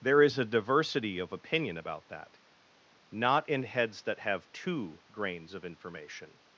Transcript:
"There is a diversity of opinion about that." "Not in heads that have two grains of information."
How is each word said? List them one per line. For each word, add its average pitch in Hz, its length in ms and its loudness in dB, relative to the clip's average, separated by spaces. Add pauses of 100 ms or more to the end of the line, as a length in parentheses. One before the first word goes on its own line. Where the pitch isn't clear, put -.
"There 139 220 8
is 139 160 6
a 123 60 2
diversity 113 720 0
of 90 120 -4
opinion 95 460 -4
about 80 320 -8
that." - 300 -16 (720)
"Not 127 400 2
in 135 140 0
heads 117 400 -2
that 107 160 -4
have 98 320 -2
two 113 600 -6
grains 90 420 -6
of 90 120 -12
information." 85 760 -14 (200)